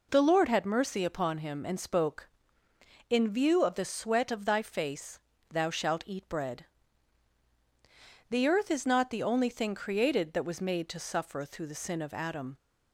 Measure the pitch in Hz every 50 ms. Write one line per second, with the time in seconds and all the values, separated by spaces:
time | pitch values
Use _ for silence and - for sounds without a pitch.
0 | _ _ - 277 285 302 349 392 311 254 240 202 175 196 208 240 269 - - 208
1 | 180 170 - - 185 160 160 156 156 151 143 143 - 151 185 180 - - - 180
2 | 160 151 - - - _ _ _ _ _ _ _ _ _ _ _ - _ - -
3 | - _ 240 233 226 214 202 247 269 302 339 359 320 180 180 - 185 - - -
4 | - 220 226 233 262 - 240 208 202 220 208 214 220 - - - 160 143 139 151
5 | - - - - _ _ _ _ _ _ 139 160 160 165 165 - - 156 160 165
6 | - - 190 190 _ _ 175 156 139 131 123 - - _ _ _ _ _ _ _
7 | _ _ _ _ _ _ _ _ _ _ _ _ _ _ _ _ _ _ _ -
8 | - - - - _ _ 226 247 254 285 339 403 415 - 330 262 - 262 254 254
9 | 254 254 - 208 143 190 233 254 254 240 - - 233 214 196 - - - 196 202
10 | 233 294 277 214 165 156 - 180 135 170 170 - 185 190 180 170 165 - - 170
11 | - - - 170 160 - - 139 143 - - - 165 147 151 - - - 175 165
12 | 156 147 - - 160 165 165 151 131 131 139 _ _ _ _ _ _ _